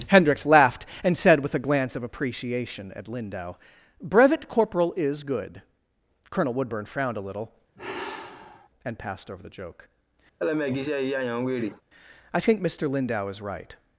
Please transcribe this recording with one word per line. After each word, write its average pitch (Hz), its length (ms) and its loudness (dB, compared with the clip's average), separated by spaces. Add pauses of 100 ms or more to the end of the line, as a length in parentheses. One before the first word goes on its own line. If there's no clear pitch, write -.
Hendricks 160 380 6
laughed 147 400 6 (180)
and 180 140 2
said, 160 240 6
with 135 140 -4
a 147 40 0
glance 131 380 0
of 120 60 -4
appreciation 120 920 -6
at 101 160 -14
Lindau, 101 460 -8 (460)
"Brevet 262 480 6
corporal 180 480 2
is 147 280 -2
good." 92 380 -6 (680)
Colonel 143 240 0
Woodburn 117 320 -4
frowned 127 320 -4
a 98 80 -8
little, 101 260 -8 (1300)
and 113 120 -8
passed 98 320 -10
over 92 120 -14
the 90 80 -18
joke. - 400 -16 (2500)
"I 175 80 0
think 214 220 2
Mister 165 260 -2
Lindau 117 400 -2
is 98 140 -10
right. 92 340 -10 (220)